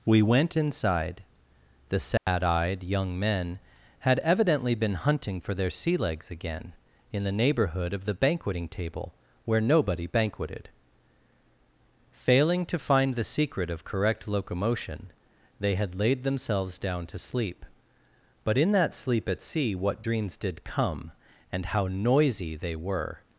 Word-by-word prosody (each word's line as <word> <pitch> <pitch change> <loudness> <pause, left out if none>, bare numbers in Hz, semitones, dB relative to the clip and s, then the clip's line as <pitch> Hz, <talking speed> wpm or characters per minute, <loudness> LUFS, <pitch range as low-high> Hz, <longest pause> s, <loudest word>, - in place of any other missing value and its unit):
We 110 -1 +7
went 140 +10 +4
inside. 90 - +1 0.7
The - - +1
sad 90 -1 +2
eyed 85 +2 +1
young 95 -1 -2
men 95 -3 -1 0.4
had 130 -1 +4
evidently 160 - +3
been 110 -3 0
hunting 115 -5 0
for 100 - -4
their 95 -1 -1
sea 170 - +1
legs 80 - -3
again, 85 0 -8 0.4
in 100 - -3
the 100 - -1
neighborhood 100 - +1
of 95 -1 -5
the 105 -1 -1
banqueting 100 - 0
table, 85 -1 -8 0.3
where 110 -1 +2
nobody 110 - +3
banqueted. 110 0 -2 1.5
Failing 155 +8 +4
to 175 0 -2
find 135 -2 +3
the 120 -2 -1
secret 135 - 0
of 85 -1 -6
correct 105 +4 -1
locomotion, 105 +2 -3 0.5
they 100 -1 +1
had 95 -1 -3
laid 125 +5 +2
themselves 105 -9 -1
down 90 -3 -4
to 85 +3 -10
sleep, 110 -3 -3 0.8
but 110 +2 +1
in 160 +9 +5
that 190 -5 +3
sleep 120 -4 0
at - - -2
sea 130 - 0
what 100 +3 -2
dreams 110 -5 -2
did 95 -6 -5
come, - - -3 0.4
and 90 0 -4
how 100 -3 0
noisy 105 - +2
they 80 +1 -5
were! 90 0 -4
100 Hz, 145 wpm, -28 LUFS, 90-130 Hz, 1.5 s, We